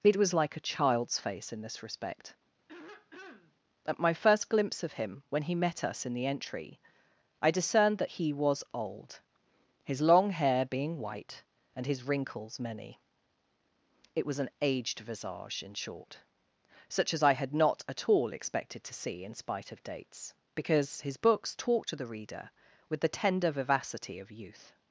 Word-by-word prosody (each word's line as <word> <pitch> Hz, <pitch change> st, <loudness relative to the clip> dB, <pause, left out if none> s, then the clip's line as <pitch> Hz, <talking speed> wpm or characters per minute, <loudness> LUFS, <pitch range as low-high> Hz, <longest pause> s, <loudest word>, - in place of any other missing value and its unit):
It 205 Hz, -1 st, +8 dB
was 200 Hz, -3 st, +4 dB
like 155 Hz, -3 st, +2 dB
a 155 Hz, -, -10 dB
child's 120 Hz, -5 st, +2 dB
face 100 Hz, +3 st, -6 dB
in 110 Hz, -, -8 dB
this 110 Hz, +2 st, -9 dB
respect. -, -, -9 dB, 1.5 s
At -, -, -3 dB
my 170 Hz, -1 st, +5 dB
first 210 Hz, +4 st, +5 dB
glimpse 210 Hz, -4 st, +2 dB
of 165 Hz, -, -4 dB
him, 110 Hz, +5 st, -6 dB
when 150 Hz, +2 st, 0 dB
he 175 Hz, +4 st, -2 dB
met 175 Hz, -1 st, 0 dB
us -, -, -3 dB
in 125 Hz, -, -4 dB
the 125 Hz, +1 st, -2 dB
entry, 140 Hz, 0 st, -5 dB, 0.6 s
I 155 Hz, -, +6 dB
discerned 210 Hz, +4 st, +4 dB
that -, -, 0 dB
he 155 Hz, -4 st, -2 dB
was 145 Hz, 0 st, +1 dB
old, -, -, -8 dB, 0.6 s
his 140 Hz, 0 st, -4 dB
long 175 Hz, +6 st, +8 dB
hair 135 Hz, -7 st, +3 dB
being 140 Hz, +5 st, -3 dB
white 105 Hz, -2 st, -9 dB, 0.3 s
and 125 Hz, 0 st, -6 dB
his 135 Hz, -3 st, -2 dB
wrinkles 135 Hz, -5 st, -3 dB
many; 115 Hz, -4 st, -8 dB, 1.2 s
it -, -, 0 dB
was 145 Hz, -1 st, -3 dB
an 135 Hz, -, -1 dB
aged 130 Hz, -6 st, +1 dB
visage, 110 Hz, -3 st, -7 dB
in 100 Hz, +1 st, -15 dB
short, -, -, -8 dB, 0.7 s
such -, -, +1 dB
as 160 Hz, -2 st, -2 dB
I 145 Hz, -1 st, +9 dB
had 135 Hz, +1 st, -4 dB
not 155 Hz, 0 st, +3 dB
at -, -, -7 dB
all 415 Hz, -3 st, +5 dB
expected -, -, -5 dB
to -, -, -9 dB
see, -, -, -6 dB
in -, -, -11 dB
spite -, -, -7 dB
of -, -, -15 dB
dates, -, -, -11 dB, 0.2 s
because 150 Hz, -3 st, +1 dB
his 140 Hz, -2 st, -6 dB
books 225 Hz, -2 st, +4 dB
talk 240 Hz, -2 st, +1 dB
to 160 Hz, -, -2 dB
the 130 Hz, -4 st, -6 dB
reader 110 Hz, -2 st, -10 dB, 0.4 s
with 155 Hz, -1 st, -3 dB
the 160 Hz, -, +1 dB
tender 185 Hz, -4 st, +2 dB
vivacity 135 Hz, -1 st, -1 dB
of 95 Hz, +3 st, -14 dB
youth. 105 Hz, -3 st, -16 dB
145 Hz, 170 wpm, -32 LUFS, 125-170 Hz, 1.5 s, I